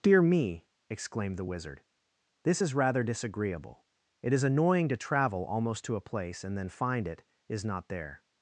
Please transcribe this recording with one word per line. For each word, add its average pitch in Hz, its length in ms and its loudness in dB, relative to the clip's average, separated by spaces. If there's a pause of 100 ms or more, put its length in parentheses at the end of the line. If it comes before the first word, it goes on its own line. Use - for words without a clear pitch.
"Dear 196 200 8
me!" 151 460 2 (220)
exclaimed 101 480 -4
the 92 80 -6
Wizard. 85 400 -8 (600)
"This 175 180 2
is 151 160 0
rather 131 280 2
disagreeable. 104 800 -4 (360)
It 123 120 0
is 135 100 2
annoying 160 460 2
to 123 80 -2
travel 123 480 0
almost 113 400 -2
to 117 100 -2
a 98 60 -4
place 90 420 -8
and 98 140 -6
then 92 120 -6
find 123 380 -2
it 82 160 -10 (240)
is 104 180 -6
not 95 240 -4
there." 78 340 -10 (180)